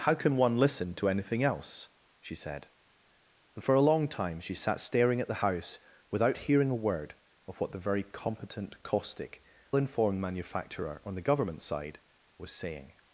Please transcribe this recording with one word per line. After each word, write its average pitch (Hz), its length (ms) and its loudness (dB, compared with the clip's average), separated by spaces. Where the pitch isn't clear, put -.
"How 160 100 4
can 147 200 2
one 123 220 6
listen 120 380 2
to 98 140 2
anything 98 340 0
else!" - 460 -2
she - 140 -12
said; 73 360 -6
and 113 100 -14
for 135 120 4
a 135 60 6
long 151 260 4
time 87 320 -4
she 90 160 -6
sat - 240 0
staring 123 420 4
at - 60 -2
the 107 180 -2
House 92 340 0
without 113 280 2
hearing 143 320 2
a 131 60 0
word 92 400 -2
of - 140 -12
what - 120 -2
the 98 60 -8
very 101 260 0
competent, - 800 -8
caustic, - 600 -4
informed 110 440 2
manufacturer 90 840 -6
on 98 80 -6
the 90 80 -6
Government 113 400 0
side 73 360 -4
was 90 160 -10
saying. 76 420 -6